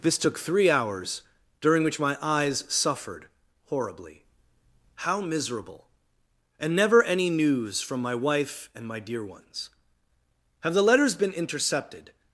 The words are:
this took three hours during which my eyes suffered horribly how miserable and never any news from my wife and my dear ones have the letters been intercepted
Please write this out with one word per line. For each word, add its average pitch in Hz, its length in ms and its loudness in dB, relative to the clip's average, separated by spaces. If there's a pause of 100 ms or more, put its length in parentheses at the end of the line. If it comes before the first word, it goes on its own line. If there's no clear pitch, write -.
this 160 160 2
took - 220 0
three 185 300 4
hours 104 520 0 (400)
during 160 220 4
which 151 160 0
my 139 220 0
eyes 147 460 0
suffered - 600 -4 (380)
horribly 87 600 -6 (720)
how 185 260 -2
miserable 123 680 -6 (720)
and 160 160 0
never 214 280 2
any 180 260 0
news 139 520 0
from 127 200 -6
my 123 120 -2
wife 143 600 -2
and 117 120 -12
my 113 120 -8
dear 110 240 -6
ones - 460 -12 (920)
have 165 120 0
the 196 80 4
letters 240 340 6
been 190 160 0
intercepted 151 800 -4 (220)